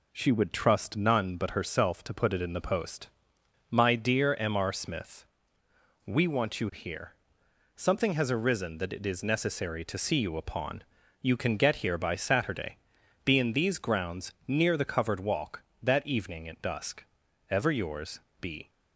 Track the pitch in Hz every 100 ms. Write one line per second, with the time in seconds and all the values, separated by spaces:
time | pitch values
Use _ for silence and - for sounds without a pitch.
0 | _ - 147 110 92 - 120 104 - 107
1 | 104 117 95 90 92 - 90 - 101 -
2 | - 104 113 95 87 87 - 92 80 -
3 | - _ _ _ _ _ _ 117 120 120
4 | 117 127 143 - 107 104 95 - - 80
5 | - - - _ _ _ _ _ _ _
6 | - 107 175 139 110 - 107 - 90 82
7 | 87 _ _ _ _ _ _ - - 208
8 | 226 156 135 117 120 113 87 80 92 -
9 | 101 90 104 110 104 - 90 82 82 95
10 | - 156 101 80 - 87 71 - - _
11 | _ _ 131 123 120 104 139 143 98 85
12 | 85 87 - 131 - 85 - - _ _
13 | _ _ - 135 120 117 185 180 - 104
14 | 87 90 - _ - 147 170 160 135 -
15 | 113 98 101 85 76 - _ _ 117 139
16 | 139 123 95 82 80 80 95 76 - -
17 | _ _ _ _ _ 95 143 139 85 76
18 | 78 - _ _ 90 76 - _ _